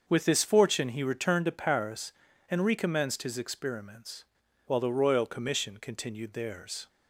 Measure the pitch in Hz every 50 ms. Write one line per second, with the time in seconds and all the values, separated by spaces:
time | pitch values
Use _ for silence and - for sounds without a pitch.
0 | _ _ 170 160 - 165 156 - - - 214 214 208 - - - 139 127 113 143
1 | 139 131 131 - - 185 175 175 170 165 165 - - 165 147 120 107 107 110 -
2 | - - _ _ _ _ _ _ _ _ 180 175 185 220 226 - - 180 160 151
3 | 147 131 - - - 131 113 123 120 - - _ - 135 123 107 104 104 104 117
4 | 117 - - - - _ _ _ _ _ _ _ _ - 139 120 120 123 120 131
5 | 139 139 135 123 113 - - 123 120 131 143 - - 107 98 104 - - 113 -
6 | - 123 107 104 113 107 104 120 117 113 98 87 90 - - - - _ _ _
7 | _